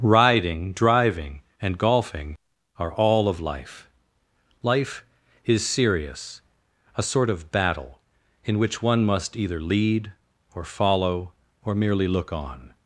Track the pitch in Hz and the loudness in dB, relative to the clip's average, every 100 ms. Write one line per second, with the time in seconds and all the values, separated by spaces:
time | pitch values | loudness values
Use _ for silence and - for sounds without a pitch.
0 | 113 110 123 117 87 80 92 92 113 120 | 6 6 6 4 0 -6 -8 2 4 4
1 | 120 85 73 71 _ _ 98 87 107 123 | 2 -2 -10 -14 _ _ -6 0 2 2
2 | 113 76 73 76 _ _ _ - 85 - | 0 -10 -10 -14 _ _ _ -8 -6 0
3 | 110 110 101 85 80 69 65 - - _ | 4 4 2 -2 -6 -8 -12 -20 -20 _
4 | _ _ _ _ _ _ 120 131 135 - | _ _ _ _ _ _ -2 0 -2 -8
5 | _ _ _ _ - 113 - - 117 90 | _ _ _ _ 0 0 0 0 2 2
6 | 71 69 - - _ _ _ _ _ - | -4 -12 -16 -18 _ _ _ _ _ -6
7 | - 135 120 90 78 101 92 76 65 - | -2 0 0 -2 -2 0 0 -2 -8 -20
8 | _ _ _ _ - 104 107 - 117 117 | _ _ _ _ -4 0 0 0 0 2
9 | 107 98 - 117 98 82 80 104 107 110 | 2 0 -2 -6 -4 -4 0 0 2 0
10 | 107 - _ _ _ 90 82 - 101 95 | -4 -18 _ _ _ -14 -12 0 2 2
11 | 92 90 90 _ _ _ 107 101 104 101 | 0 -2 -8 _ _ _ -4 0 0 0
12 | 92 92 85 82 71 65 62 _ | 0 0 -2 -8 -8 -12 -18 _